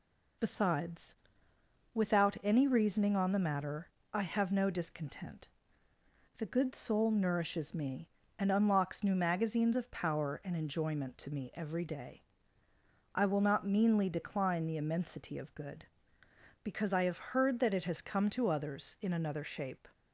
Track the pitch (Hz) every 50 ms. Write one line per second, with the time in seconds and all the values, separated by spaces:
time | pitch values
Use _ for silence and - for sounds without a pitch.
0 | _ _ _ _ _ _ _ _ 233 - - - 214 185 165 143 170 170 170 -
1 | - - - _ _ _ _ _ _ _ _ _ _ _ _ _ _ _ _ 220
2 | 220 - 220 202 202 202 - - - 202 214 247 277 277 262 233 214 208 - 214
3 | 202 202 202 196 185 185 196 202 185 156 147 143 143 143 147 151 170 _ _ _
4 | _ _ - 202 196 165 - 214 196 175 202 196 196 196 175 180 165 - _ -
5 | 160 135 - - 175 - - - - - _ _ _ _ _ _ _ _ _ _
6 | _ _ _ _ _ _ _ - 226 - - 247 277 262 - - - - 214 208
7 | 220 226 220 208 190 180 175 170 165 - - 170 147 - - 165 147 135 131 156
8 | 165 _ _ _ _ _ _ - 196 196 190 202 208 208 196 190 180 - - -
9 | - 196 190 185 175 170 175 185 226 220 214 233 226 233 233 254 233 - - -
10 | - 165 151 151 147 143 143 - - 185 175 160 156 147 - 170 156 156 156 147
11 | 139 127 - - - 147 147 143 131 123 - - 165 147 156 170 175 147 156 143
12 | 123 139 - - _ _ _ _ _ _ _ _ _ _ _ _ _ _ _ _
13 | _ _ _ - 202 190 196 202 202 202 208 - - 202 196 208 226 233 220 208
14 | 196 190 160 170 - - - 208 196 185 180 170 160 160 160 156 151 156 160 175
15 | 175 - - 156 - - 147 139 131 - _ - 147 143 143 160 - _ _ _
16 | _ _ _ _ - _ _ - - - - _ _ 208 - - 214 190 196 185
17 | 180 180 170 - - - - 262 262 269 254 233 254 220 190 185 - 170 165 -
18 | - - - 196 202 208 - 254 247 196 156 147 147 147 139 147 - - - _
19 | - 190 175 165 160 151 143 156 143 - - - 143 131 - _ - - _ _
20 | _ _